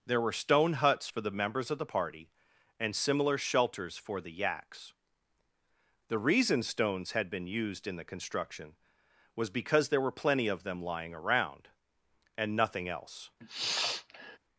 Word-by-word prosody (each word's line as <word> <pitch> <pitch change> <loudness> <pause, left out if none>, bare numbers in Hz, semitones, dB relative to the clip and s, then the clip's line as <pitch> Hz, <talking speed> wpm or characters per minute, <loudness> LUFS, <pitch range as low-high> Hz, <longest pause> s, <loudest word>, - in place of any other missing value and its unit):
There 120 -1 +2
were 115 -1 +1
stone 155 +8 +5
huts 140 -2 +4
for 115 - -5
the 105 -1 -3
members 105 +6 -2
of 150 - -1
the - - -4
party 80 +1 -4 0.5
and 110 -2 -1
similar 145 +2 +3
shelters 125 -3 +1
for - - -6
the 85 - -13
yaks. - - -4 1.2
The 110 - 0
reason 145 - +4
stones 95 -4 -1
had 110 -6 0
been 90 - -5
used 100 -2 -4
in 90 - -5
the 80 - -10
construction 75 0 -7 0.6
was 115 -1 -3
because 150 +5 +3
there - - +3
were 130 -1 0
plenty 140 -7 +2
of 95 -3 -3
them 90 -3 -5
lying 85 -1 -6
around; 80 - 0 0.7
and 110 -1 -1
nothing 105 -5 +1
else. - - -9
110 Hz, 150 wpm, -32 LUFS, 90-130 Hz, 1.2 s, stone